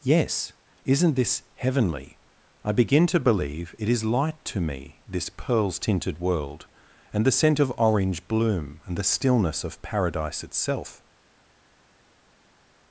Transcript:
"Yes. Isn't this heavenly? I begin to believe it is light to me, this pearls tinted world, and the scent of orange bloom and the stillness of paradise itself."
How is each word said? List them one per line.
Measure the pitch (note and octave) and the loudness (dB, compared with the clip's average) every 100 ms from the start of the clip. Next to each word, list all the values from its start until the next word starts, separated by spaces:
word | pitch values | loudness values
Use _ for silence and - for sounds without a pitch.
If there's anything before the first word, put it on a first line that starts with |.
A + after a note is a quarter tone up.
"Yes. | B2+ E3 D2 - - _ _ _ | 4 2 2 -4 -8 _ _ _
Isn't | - C#3 E3+ B2+ | 0 2 4 2
this | A#2+ - _ - | 0 -2 _ -4
heavenly? | B2+ C3 G2 C#2 C#2+ - _ _ _ _ | -2 2 0 0 -10 -20 _ _ _ _
I | G#2 | -2
begin | G#2 A2+ C#3+ E3+ | 2 4 4 4
to | E3+ | 4
believe | C3 G#2 C#2+ D#2 E2+ - | 2 2 0 -4 -8 -4
it | A2 | -2
is | A#2+ | 0
light | A2 A#2+ D#3 - - | 0 -2 -2 -6 -6
to | G2+ | -2
me, | D#2+ C2+ C#2 - - | -2 -4 -10 -18 -8
this | F2+ - | -6 -6
pearls | - - A#2+ G2+ - | -10 -2 0 0 -2
tinted | - F#2 F#2 D#2+ | -2 0 -2 -4
world, | F2+ E2+ C#2+ D2 - _ _ _ _ | 0 0 -2 -10 -18 _ _ _ _
and | G#2+ A#2+ | 0 0
the | |
scent | - D#3 D3 | 2 2 2
of | C3+ - | 0 2
orange | A2+ G#2+ F#2+ F2 _ | 2 4 0 -2 _
bloom | A2 A2+ F#2+ C#2+ D#2 - | 0 2 0 -4 -12 -8
and | F2 | -4
the | |
stillness | - - C3 B2 F2 - | -2 0 2 4 2 -2
of | D#2+ - | -8 -10
paradise | - G#2+ F2+ D#2+ D#2 - | -6 -2 0 -2 -4 -8
itself." | E2 - - C3+ D2 - _ _ _ _ _ _ _ _ _ _ _ _ _ _ _ _ _ _ _ | -8 -6 -4 -4 -6 -16 _ _ _ _ _ _ _ _ _ _ _ _ _ _ _ _ _ _ _